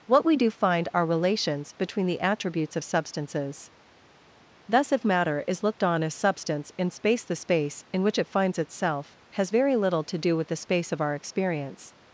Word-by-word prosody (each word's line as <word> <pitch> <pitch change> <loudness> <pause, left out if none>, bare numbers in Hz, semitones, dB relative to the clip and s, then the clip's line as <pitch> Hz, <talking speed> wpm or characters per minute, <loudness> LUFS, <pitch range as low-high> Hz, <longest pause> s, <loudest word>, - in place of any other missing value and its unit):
What 275 +6 +6
we 325 -1 +6
do 245 -5 +4
find 180 -6 +1
are 175 -1 +3
relations 165 -3 0
between 190 0 -2
the 175 -2 -2
attributes 175 -5 -1
of 165 - -3
substances. 150 -3 -4 1.0
Thus 260 +6 +4
if 265 - +1
matter 175 -7 +2
is 180 +1 -3
looked 210 0 0
on 170 -3 +3
as 160 -1 -2
substance 160 -6 -1
in 180 -1 -1
space, 225 +5 +1
the 175 - -4
space 155 -4 -1
in 185 0 +1
which 210 +1 +2
it - - +1
finds 190 -2 0
itself 155 -2 -3
has 195 -2 -1
very 255 +4 +4
little 185 -7 +2
to 180 - -5
do 170 0 +2
with 160 -1 -2
the 165 - -2
space 175 0 -1
of 165 -2 -3
our 150 -1 0
experience. 155 -2 -4
175 Hz, 195 wpm, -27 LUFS, 160-200 Hz, 1.0 s, What